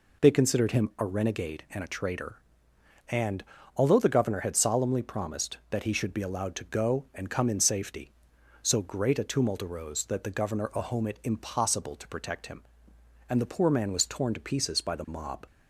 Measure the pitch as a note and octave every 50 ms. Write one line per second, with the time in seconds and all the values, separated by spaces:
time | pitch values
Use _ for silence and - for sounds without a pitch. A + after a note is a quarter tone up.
0 | _ _ _ _ - D3 C#3 - C3 - - B2 A#2 G#2 - B2 G#2+ G2 _ -
1 | A2 F#2 F#2 G#2 G#2+ A2+ G#2 G#2 F2+ D#2 D#2+ - - _ - G#2 F2+ - - -
2 | G#2 F#2 F2+ - D2 - - - _ _ _ _ _ _ _ _ _ _ - -
3 | _ - B2 A#2+ A#2 G#2 G2 F2+ - - - - - - _ - C3+ C#3 F3+ B3
4 | A3+ D#3+ - B2 A#2 A#2+ G#2+ F#2 - G#2+ E2 - - A2+ A2 B2+ B2+ B2 C3 B2+
5 | A2+ - - G#2+ F#2 D#2 D2+ C#2+ - - - - _ _ - G#2 - A2 G#2 -
6 | - G2+ - G#2+ G2 F2+ F#2+ F#2 F#2+ F#2+ F2+ - F2+ - - A2 A2 A#2 B2+ C#3
7 | C#3 - - - F#2+ F#2 - - B2 A#2+ G#2+ F#2+ - - A2 G2 G2 - - -
8 | - - _ _ _ _ _ _ - - - - - - - A2 F#2 - - G2
9 | G2+ B2 C#3 C3 G#2 - - C#3 B2+ A2 G2 - G2+ F2 E2+ E2 E2 D2+ D2+ -
10 | - - G#2+ G2 - G#2 G2 - G#2+ G2+ A2 G#2 G#2 - - A#2 A2+ - B2+ A#2
11 | A2 G#2+ G#2 - - B2 A2 G#2+ - - - B2+ A2+ - - G#2 D#2 D2 D2 -
12 | - - - E2 - - E2+ - - - D#2 - - _ _ _ - - - -
13 | - - - - - - B2+ A#2+ A#2+ - - - F3+ E3 D3 B2 G#2+ G2+ F#2+ F2+
14 | - - - - C#3 A#2+ G#2+ - - - C#3 C#3 - - G2 - - - E2+ D2+
15 | D2+ D#2+ D#2+ D#2+ D#2 C#2 C2 - - - _ _ _